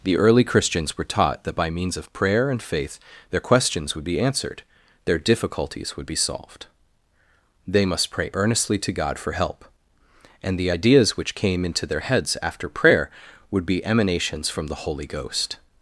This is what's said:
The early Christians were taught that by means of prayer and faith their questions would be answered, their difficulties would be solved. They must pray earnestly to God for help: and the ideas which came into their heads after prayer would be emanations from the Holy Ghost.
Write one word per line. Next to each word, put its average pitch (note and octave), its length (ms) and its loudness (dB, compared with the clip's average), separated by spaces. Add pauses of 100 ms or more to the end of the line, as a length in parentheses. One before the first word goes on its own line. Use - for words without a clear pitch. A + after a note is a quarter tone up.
The F2+ 140 2
early A#2 260 6
Christians - 540 0
were - 60 -4
taught D#2+ 400 0
that - 120 -6
by E2 140 0
means F2 280 -4
of - 140 -12
prayer G#2+ 380 0
and B2 120 -4
faith D2 380 -6 (300)
their F2+ 120 -2
questions F2+ 540 2
would D#2 80 -8
be E2 160 -2
answered, - 440 -4 (420)
their E2+ 120 2
difficulties - 760 -2
would C#2 100 -10
be D#2 100 -6
solved. - 520 -6 (1000)
They G2 180 4
must - 260 0
pray E2+ 220 -4
earnestly G#2+ 460 2
to - 120 -2
God D2 260 -2
for - 140 -6
help: D#2+ 340 -4 (760)
and F#2+ 160 -2
the F2+ 140 0
ideas A2+ 480 6
which - 160 -6
came F2+ 320 0
into E2 220 -4
their F2+ 140 -2
heads A2+ 420 -2
after - 260 -6
prayer A#2 400 4 (400)
would F#2+ 160 0
be F2+ 180 0
emanations F#2 680 0
from D#2 180 -6
the D2+ 180 -8
Holy D2 220 -6
Ghost. - 500 -6 (240)